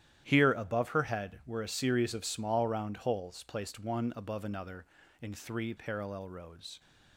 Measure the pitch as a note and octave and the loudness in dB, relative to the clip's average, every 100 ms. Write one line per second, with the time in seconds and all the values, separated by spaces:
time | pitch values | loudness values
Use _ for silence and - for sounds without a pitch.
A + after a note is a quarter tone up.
0 | _ _ - C#3 C#3+ A#2 G2 A2+ A#2+ D#3 | _ _ 4 8 8 6 2 0 2 0
1 | B2 A2 G2 G#2+ - A2+ G#2+ - C3 B2 | 2 -2 -4 -10 -6 -4 -4 0 4 6
2 | A#2 A2+ - - G#2+ A2+ A#2 A2 G#2 G2+ | 4 0 -4 -4 2 2 4 0 -2 -2
3 | B2+ G#2+ F2+ - - A2+ G2 - G#2+ A#2 | 0 0 -4 -12 -8 -6 -6 -6 -4 0
4 | A#2+ A2+ G#2 G#2+ G#2+ G2 F#2 F#2 - - | -2 -4 -6 -6 -4 -6 -6 -12 -14 -20
5 | - _ G#2+ G2 - A#2 A2+ G#2+ - G#2 | -20 _ -10 -10 -6 -4 -4 -6 -6 -4
6 | G2+ G2 F#2+ F2+ E2+ E2+ - - _ _ | -4 -6 -8 -12 -14 -16 -16 -16 _ _
7 | _ | _